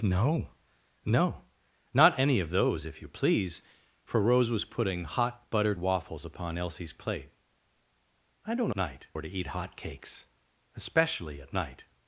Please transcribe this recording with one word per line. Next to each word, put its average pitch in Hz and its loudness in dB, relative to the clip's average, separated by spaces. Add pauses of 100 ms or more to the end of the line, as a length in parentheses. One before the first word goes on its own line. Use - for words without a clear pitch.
"No, 110 2 (560)
no; 131 2 (500)
not 160 6
any 135 4
of 78 -2
those, 90 0
if - -10
you - -12
please," 120 0 (420)
for - 0
Rose 120 4
was 113 -2
putting 92 -2
hot, 120 -4
buttered 104 2
waffles 87 -2
upon 85 -6
Elsie's 87 -4
plate; 78 -6 (1120)
"I 226 -6
don't 240 0
night 76 -4
her 78 -6
to 80 -8
eat 92 -4
hot 85 -6
cakes, - -12 (480)
especially 80 -2
at - -14
night." 78 -4 (220)